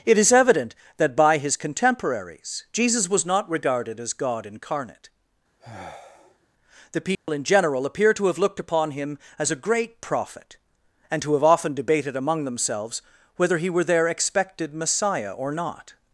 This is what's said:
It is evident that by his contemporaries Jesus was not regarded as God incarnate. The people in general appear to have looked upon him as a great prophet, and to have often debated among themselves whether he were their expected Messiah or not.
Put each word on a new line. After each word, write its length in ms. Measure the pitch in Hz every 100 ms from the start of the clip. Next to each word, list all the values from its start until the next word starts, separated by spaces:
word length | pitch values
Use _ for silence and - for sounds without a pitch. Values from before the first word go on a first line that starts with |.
It 120 | - 214
is 140 | 208
evident 440 | 254 254 165 117 - - -
that 180 | 151
by 220 | 123 156 156
his 200 | 143 -
contemporaries 1080 | 156 147 247 247 170 117 90 78 - - -
Jesus 360 | 214 240 233 185
was 180 | 196
not 240 | 175 190 214
regarded 500 | 160 143 123 113 110
as 140 | 117
God 320 | - 135 117
incarnate. 640 | 104 107 - 147 117 - - _ _ _ _ _ - 104 90 - - - _ _ _ _ _ - -
The 80 | 165
people 320 | 165 190 -
in 120 | 147
general 420 | 135 196 170 131 135
appear 280 | - 214
to 120 | 214 196
have 120 | 160
looked 220 | 196 196
upon 320 | - 165 156
him 260 | 139 143 147 - -
as 120 | 151
a 60 | 143
great 440 | 170 233 233 _
prophet, 560 | - 135 98 - _ - _ _ _ _ _
and 120 | 156
to 120 | 143
have 100 | 147
often 300 | 156 165 165
debated 420 | 139 120 156 139 131
among 280 | 139 160
themselves 580 | 139 120 - 107 113 - _ _ _ -
whether 220 | 175 175
he 120 | 180
were 140 | 175
their 240 | 170 170 165
expected 680 | 165 - 196 185 - 156
Messiah 580 | 156 160 - 208 175 101
or 180 | 92 135
not. 440 | 156 170 - - _ _